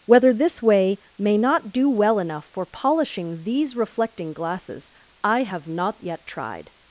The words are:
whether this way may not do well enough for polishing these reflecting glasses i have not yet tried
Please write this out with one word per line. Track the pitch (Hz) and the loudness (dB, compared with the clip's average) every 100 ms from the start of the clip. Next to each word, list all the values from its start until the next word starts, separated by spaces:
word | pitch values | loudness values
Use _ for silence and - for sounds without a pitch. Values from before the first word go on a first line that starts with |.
whether | - 240 254 | 6 6 6
this | 226 330 - | 4 0 2
way | 226 202 190 202 - - | 4 4 4 -2 -8 -4
may | 208 208 | 0 2
not | 240 226 220 | 2 0 -2
do | 254 285 | 0 2
well | 220 208 220 | 2 2 2
enough | 170 151 | -2 -8
for | - - | -10 -10
polishing | 180 - 262 320 302 - 170 165 | -8 -4 0 0 0 -4 -8 -6
these | 165 262 302 | -4 -2 -2
reflecting | 240 214 - 226 - 160 | -2 -4 -2 -4 -4 -10
glasses | 151 165 185 - - - - _ _ | -6 -6 -6 -8 -8 -10 -12 _ _
i | 202 240 | 0 0
have | 233 180 151 | -2 -6 -6
not | 165 185 - | -4 -4 -4
yet | 180 165 | -10 -10
tried | - - 113 87 76 _ _ | -12 -10 -10 -10 -16 _ _